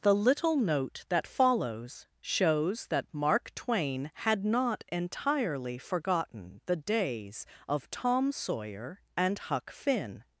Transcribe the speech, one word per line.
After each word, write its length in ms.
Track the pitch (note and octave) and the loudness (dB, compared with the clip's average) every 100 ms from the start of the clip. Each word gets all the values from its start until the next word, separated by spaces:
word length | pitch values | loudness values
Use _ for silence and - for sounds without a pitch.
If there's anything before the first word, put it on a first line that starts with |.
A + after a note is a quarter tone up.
The 140 | G#3 | 4
little 400 | G3+ G#3+ C#4+ E4 | 4 4 4 2
note 500 | D#4 G3 D3 C3+ - - | 2 2 2 -2 -8 -2
that 180 | F3 - | -2 -2
follows 800 | - B3+ A#3+ B2+ A2 A#2+ - - _ | 4 4 4 0 -4 -10 -14 -20 _
shows 680 | - - F3 D3+ D#3+ A3+ - | -6 2 4 4 2 -2 -2
that 180 | D3 - | -2 -2
Mark 380 | D3 D3 G3+ - | -2 2 2 0
Twain 560 | - - A3 C#3+ C3 D3 | -8 -2 0 0 -2 -6
had 280 | - A3+ A3 | -2 0 0
not 400 | G#3 A#3 B3+ A3 - | 2 2 0 -2 -4
entirely 840 | F3 F3 - - D4 G#3 C#3+ B2 B2 | -4 -4 -2 -2 0 0 -2 -4 -6
forgotten 840 | - F3 F#3+ F3 - A2+ F2+ F#2 | -4 -4 0 0 -2 -10 -12 -12
the 100 | - | -4
days 720 | F3 C#3+ A3+ E3 A#2 G2+ - - - - | -4 0 0 0 -4 -8 -12 -16 -18 -4
of 200 | D3 - | -4 -4
Tom 400 | - B3 B3+ C4+ | -4 0 2 0
Sawyer 680 | - - B2+ G#2+ G2 B2 F#3+ _ | -2 -4 -4 -4 -6 -8 -12 _
and 220 | - F#3 G3+ | 0 0 0
Huck 320 | - C3 - | -2 -2 -2
Finn. 540 | - - B3 A2+ G2 - _ | -4 0 0 -2 -10 -16 _